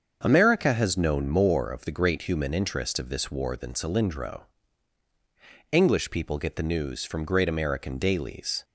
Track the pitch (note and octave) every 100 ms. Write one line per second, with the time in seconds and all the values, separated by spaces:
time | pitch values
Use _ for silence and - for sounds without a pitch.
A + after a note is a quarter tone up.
0 | _ _ A#2 D3+ A3 A#3 D3 A#2 G#2+ F#2
1 | D#2+ D2 C#2 E2 G2 D#2 A1 C2 - D2+
2 | F2 D#2 - E2+ C#2 E2 G2+ - - -
3 | B1+ C2+ - C#2 B1+ B1+ B1 B1+ D#2+ G2+
4 | G#2 C#2 A1+ G1+ - _ _ _ _ _
5 | _ _ _ _ - - _ D#3+ F#3 F#2
6 | - E2+ D#2 D2+ D#2 - D#2+ E2+ C#2+ B1+
7 | - D#2+ D#2 F#2 F2 D#2+ D2+ C2+ D2 C2
8 | F#2+ F2+ B1 - - - -